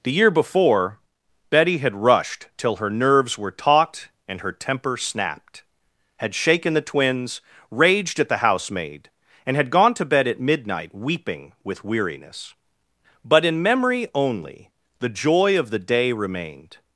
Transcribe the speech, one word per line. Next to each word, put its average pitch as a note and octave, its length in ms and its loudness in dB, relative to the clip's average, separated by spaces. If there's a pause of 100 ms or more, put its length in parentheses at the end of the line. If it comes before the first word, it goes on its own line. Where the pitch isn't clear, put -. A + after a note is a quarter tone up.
The B2 80 -2
year G3+ 200 4
before, B2+ 640 2 (540)
Betty E3 260 4
had G#2+ 240 -4
rushed A2 460 2 (100)
till A2 200 -2
her G#2+ 120 -4
nerves B2+ 480 2
were G2+ 140 -6
taut - 560 2 (200)
and F#2 140 -10
her F#2+ 100 -4
temper C3 460 -6
snapped, - 640 -8 (560)
had G#2 160 -8
shaken E3 400 0
the D3+ 80 0
twins, C3 580 -2 (300)
raged F3 500 0
at C#3+ 80 2
the A2+ 100 -2
housemaid, F2+ 720 -2 (360)
and C3 100 -4
had C#3 140 0
gone G3 260 4
to E3 100 -6
bed C3+ 220 2
at A#2 120 -4
midnight A2 560 -4
weeping G2 580 -8 (100)
with G2 220 -8
weariness. F2+ 720 -6 (680)
But D#3 220 4
in E3 160 0
memory B3 540 0
only A#2 560 -4 (280)
the B2 100 -4
joy F3 480 2
of C3+ 120 -2
the G#2+ 100 -4
day A#2+ 340 0
remained. F2 640 -8 (180)